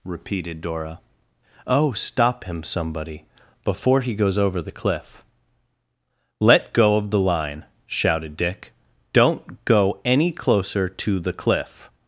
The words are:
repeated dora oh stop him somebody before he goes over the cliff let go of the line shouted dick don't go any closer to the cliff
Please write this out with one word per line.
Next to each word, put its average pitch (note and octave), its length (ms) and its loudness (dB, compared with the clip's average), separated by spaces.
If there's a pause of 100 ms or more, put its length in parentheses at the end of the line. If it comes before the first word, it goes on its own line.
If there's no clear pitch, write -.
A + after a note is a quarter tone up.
repeated E2+ 580 -6
dora D#2+ 380 -6 (680)
oh C#3 260 2
stop - 520 0
him E2+ 180 -6
somebody D#2 640 -6 (380)
before B2+ 380 0
he A#2+ 140 -6
goes G2 220 0
over F#2+ 240 0
the F2+ 100 -10
cliff - 520 -6 (1160)
let A#2+ 340 4
go G#2+ 240 4
of G#2 140 -4
the G#2 80 2
line D#2+ 460 -2 (200)
shouted D#2+ 540 -2
dick F2 360 -6 (400)
don't - 520 2
go G2+ 400 4
any C#3+ 260 2
closer G2+ 580 0
to G2 300 -2
the F2 140 -2
cliff - 580 -4 (160)